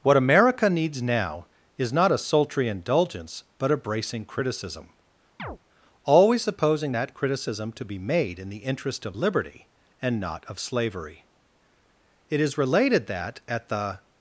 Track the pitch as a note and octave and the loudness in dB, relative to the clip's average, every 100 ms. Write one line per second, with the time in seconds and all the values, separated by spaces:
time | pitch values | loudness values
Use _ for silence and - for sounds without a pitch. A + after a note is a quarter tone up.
0 | C3+ C3+ C3 D#3+ B3 B3 G#3 E3+ D#3+ C#3 | 6 4 6 6 6 4 2 2 -2 -4
1 | A#2+ A#2+ F2+ D#2 - _ _ - B2 C#3+ | -2 0 -2 -6 -14 _ _ -4 0 2
2 | F#3 C#3+ - D3+ C#3+ - A#2+ G2 E2+ C#3+ | 4 2 2 2 2 0 -2 -2 0 2
3 | F3+ F2+ D#2+ - _ _ C3+ C#3+ A2 A2 | 2 -4 -12 -16 _ _ 0 0 0 -4
4 | G#2+ A#2 G#2 - C3 A2+ F#2 E2 F2 _ | -4 -8 -6 -4 -4 -4 -8 -12 -16 _
5 | _ _ _ _ - - _ _ _ _ | _ _ _ _ -14 -14 _ _ _ _
6 | - D3+ G#3 A#3+ A3 F#3+ D3+ D#3 D3 A#2 | 6 8 8 4 -2 0 0 0 -2 -4
7 | C3 - C3+ C3+ - G#2 A2 A2 F#2+ G2 | -4 -4 -4 -2 -6 -6 -8 -10 -10 -8
8 | G2+ E3+ A2+ F2 F#2+ G#2 C3 C3+ C3+ - | -2 -2 -2 -6 -12 -8 -6 -4 -4 -6
9 | G#2+ F#2+ F#3 E3+ D#2 - _ _ _ _ | -8 -2 0 0 -4 -14 _ _ _ _
10 | B2+ A#2 F2+ D#2+ - G2 - B2 A2+ F#2+ | -2 -2 -4 -8 -10 -10 -4 -2 -2 -6
11 | D#2 D2+ _ _ _ _ _ _ _ _ | -12 -16 _ _ _ _ _ _ _ _
12 | _ _ _ D3+ D3+ C#3 C3+ E3 C4+ A3 | _ _ _ -2 0 0 2 2 4 2
13 | G#2+ F#2 F2+ - - A#2 - G#2+ G2+ G2 | 0 -6 -6 -10 -6 -6 -4 -4 -4 -6
14 | _ _ | _ _